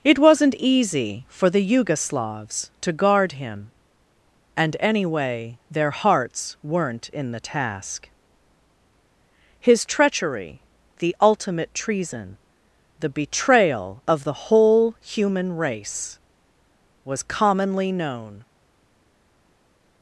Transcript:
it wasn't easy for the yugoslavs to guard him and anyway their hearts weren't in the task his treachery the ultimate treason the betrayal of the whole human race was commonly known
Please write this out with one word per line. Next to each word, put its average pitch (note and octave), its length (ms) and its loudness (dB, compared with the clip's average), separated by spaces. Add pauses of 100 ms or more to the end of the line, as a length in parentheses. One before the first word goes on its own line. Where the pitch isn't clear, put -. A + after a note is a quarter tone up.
it C#4 140 6
wasn't D4 380 6
easy E3 720 -2
for - 200 0
the G3+ 140 2
yugoslavs D3 1080 -4 (100)
to F3+ 100 -2
guard F#3+ 420 2
him A2+ 380 -12 (880)
and D#3 220 0
anyway C#3+ 800 -2 (120)
their D3+ 220 0
hearts - 720 0
weren't D3+ 480 -4
in C3+ 220 -8
the A#2 80 -8
task - 720 -8 (1500)
his A#3 260 4
treachery C#3+ 800 -2 (340)
the E3+ 240 -4
ultimate G3+ 520 2
treason B2 640 -8 (640)
the D#3 100 -4
betrayal C#3 1000 0
of D3+ 160 2
the D3 100 -4
whole A3 680 4
human F#3+ 520 -4
race C3 680 -8 (840)
was C3+ 200 -8
commonly F#3+ 680 0
known A#2+ 520 -8 (1600)